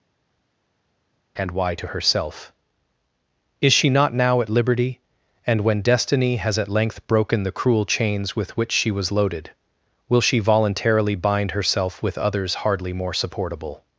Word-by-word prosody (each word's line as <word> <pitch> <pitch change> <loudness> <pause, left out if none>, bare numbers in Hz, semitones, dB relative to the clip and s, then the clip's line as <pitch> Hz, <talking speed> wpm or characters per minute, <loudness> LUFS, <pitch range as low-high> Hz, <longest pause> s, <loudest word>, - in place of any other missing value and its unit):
'And 95 -2 -4
why 90 -1 -2
to - - -9
herself? - - -1 1.1
Is 135 -2 +5
she 145 - +6
not 140 0 +3
now 125 0 +2
at 110 - -3
liberty? 120 +2 0 0.5
And 115 -3 +2
when 105 -1 +1
destiny 125 +2 +2
has 110 -1 -1
at 100 -2 -2
length 110 +2 -2
broken 110 -1 +1
the 95 - -3
cruel 110 0 +1
chains 105 -3 -1
with 105 +1 -5
which 115 0 -2
she 110 - +2
was 100 -2 -2
loaded, 100 -6 -2 0.6
will 120 0 +4
she 120 - +3
voluntarily 110 0 +2
bind 100 +1 -1
herself 95 -3 -1
with - - -3
others 100 -3 -1
hardly 95 -4 -2
more 90 -1 -5
supportable? - - -5
105 Hz, 150 wpm, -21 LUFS, 100-120 Hz, 1.1 s, she